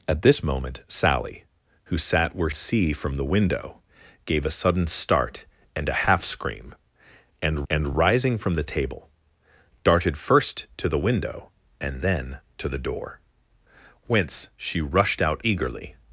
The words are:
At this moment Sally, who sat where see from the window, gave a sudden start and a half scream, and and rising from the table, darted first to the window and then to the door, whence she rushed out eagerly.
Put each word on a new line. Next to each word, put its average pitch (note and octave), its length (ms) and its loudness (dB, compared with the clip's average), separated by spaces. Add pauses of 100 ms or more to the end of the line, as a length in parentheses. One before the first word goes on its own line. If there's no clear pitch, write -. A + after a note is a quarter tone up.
At D#2 140 -2
this - 220 6
moment C2 440 -6
Sally, A#1+ 580 2 (400)
who F2 120 -4
sat E2 380 2
where E2 200 -2
see F2 380 2
from C#2 240 -6
the C#2 80 -4
window, F#2 560 -2 (440)
gave D2+ 200 -2
a D#2 60 0
sudden F2 360 2
start - 600 2 (280)
and D2 140 -4
a C2 40 -2
half F#2 320 2
scream, - 500 -4 (680)
and D2+ 280 -2
and D2 280 0
rising A#2 420 2
from G2 160 -2
the D#2 100 -2
table, - 460 -6 (760)
darted E2+ 340 4
first - 480 2 (100)
to - 120 -4
the D2+ 100 0
window - 520 -2 (300)
and C2+ 220 -6
then C#2+ 380 -4 (180)
to - 100 -6
the C2+ 100 -4
door, C2 420 -8 (880)
whence G2 500 0
she - 240 -6
rushed D#2+ 420 0
out D#2 200 0
eagerly. C2 520 -4 (180)